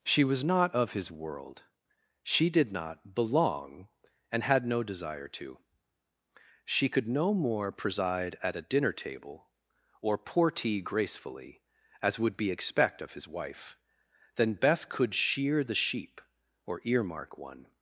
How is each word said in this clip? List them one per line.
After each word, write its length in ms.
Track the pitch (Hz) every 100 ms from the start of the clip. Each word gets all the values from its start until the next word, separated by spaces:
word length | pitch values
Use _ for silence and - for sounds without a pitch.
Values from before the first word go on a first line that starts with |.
She 200 | - -
was 200 | 135 131
not 300 | 147 185 180
of 200 | 123 117
his 180 | 104 90
world, 520 | 80 80 71 67 65 _ _ _ _ _ _
she 260 | - - 165
did 220 | 165 120
not 440 | 92 80 80 98
"belong," 720 | 107 113 143 151 73 69 73 98 _ _ _ _
and 120 | 117
had 220 | 131 135
no 180 | 120 120
desire 440 | 107 92 80 76 69
to. 300 | - 69 64 _ _ _ _ _ _ _ - - _
She 220 | - - 135
could 200 | 139 110
no 260 | 131 180
more 380 | 208 135 110 98
preside 640 | - 104 95 92 92 90 85
at 120 | 92
a 60 | 85
dinner 340 | 82 139 123
table 560 | - 73 67 71 73 _ _ _ _ _ _
or 160 | 107 104
pour 340 | - 175 165
tea 300 | 165 117 104
gracefully, 800 | 87 104 98 - 67 65 64 - _ _ _ -
as 180 | 101 104
would 180 | 113 101
be 140 | 101
expect 500 | 90 - - 117 -
of 120 | 73
his 160 | 73 78
wife, 500 | 85 71 - - - _ _ _ _ _ -
than 180 | 113
Beth 360 | 107 135 165 -
could 240 | - 120
shear 500 | - - - 139 151
the 120 | 127 104
sheep 460 | - 120 - - _ _ _ _ -
or 160 | 87
earmark 540 | 117 123 98 78 69 -
one. 300 | 67 65 65 _